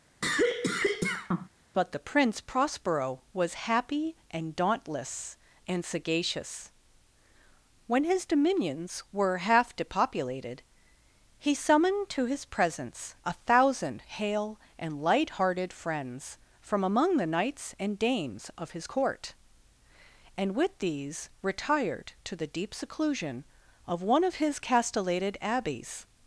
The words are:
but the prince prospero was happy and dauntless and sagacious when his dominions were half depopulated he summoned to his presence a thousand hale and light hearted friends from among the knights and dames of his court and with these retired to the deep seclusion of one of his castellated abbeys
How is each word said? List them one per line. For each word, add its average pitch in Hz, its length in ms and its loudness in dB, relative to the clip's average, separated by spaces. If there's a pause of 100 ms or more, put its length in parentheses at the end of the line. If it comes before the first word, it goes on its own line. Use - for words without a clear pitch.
(1800)
but 180 160 2
the - 80 -6
prince 262 400 2
prospero 156 800 -2 (140)
was 180 340 -2
happy 285 480 0 (140)
and 165 260 -6
dauntless 156 800 -2 (320)
and 180 160 -2
sagacious - 880 -4 (1120)
when 262 200 4
his 359 180 2
dominions 285 880 2
were 185 320 2
half 233 320 4
depopulated 135 840 -2 (760)
he 285 160 0
summoned 370 540 4
to 269 160 0
his 262 220 -2
presence - 680 -2 (100)
a 175 80 -2
thousand 240 640 4
hale 208 580 -4 (200)
and 151 240 -6
light 226 340 2
hearted 185 380 0
friends 139 640 -6 (240)
from 202 200 0
among 269 360 4
the 180 80 2
knights 175 520 -2
and 202 200 -4
dames 175 580 -2
of 170 140 -10
his - 180 -10
court - 480 -2 (1040)
and 196 180 -2
with 339 220 0
these 147 540 -4 (100)
retired 190 720 -2 (120)
to - 100 -8
the 156 180 -6
deep 180 220 -6
seclusion 208 680 -4 (420)
of 175 160 -2
one 254 200 4
of 370 120 2
his 294 240 0
castellated 196 840 0
abbeys 208 640 -4 (220)